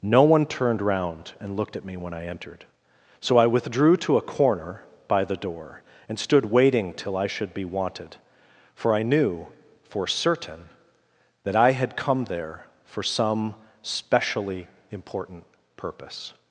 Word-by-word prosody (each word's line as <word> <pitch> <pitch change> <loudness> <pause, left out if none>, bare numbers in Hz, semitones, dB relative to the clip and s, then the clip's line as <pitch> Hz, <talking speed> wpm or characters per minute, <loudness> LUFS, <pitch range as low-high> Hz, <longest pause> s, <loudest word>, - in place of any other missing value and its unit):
"No 120 +7 +7
one 155 0 +6
turned 120 -7 -1
round 90 -5 -3
and 100 -1 -9
looked 105 +1 -4
at - - -9
me 95 -1 -10
when 90 -1 -9
I 85 0 -9
entered, 85 0 -12 0.5
so 125 - +3
I 115 - +8
withdrew 125 +7 +4
to 170 - +2
a - - 0
corner - - 0 0.3
by - - +3
the - - -4
door, 80 -2 -10 0.3
and 110 - -6
stood 135 0 +3
waiting 120 -6 +4
till 100 - -6
I 95 +1 -1
should 100 -2 -6
be 95 0 -6
wanted, 95 0 -6 0.6
for 115 -2 +1
I 105 - 0
knew, 120 - +1 0.4
for - - -5
certain, 85 - -1 0.7
that 100 +1 -4
I 120 +4 +7
had 130 -1 -3
come 130 -2 0
there 80 -5 -8 0.2
for - - -9
some, 110 -1 -1 0.3
specially 95 -3 -1 0.2
important 85 -2 -10 0.3
purpose. - - -11
105 Hz, 155 wpm, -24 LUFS, 90-125 Hz, 0.7 s, I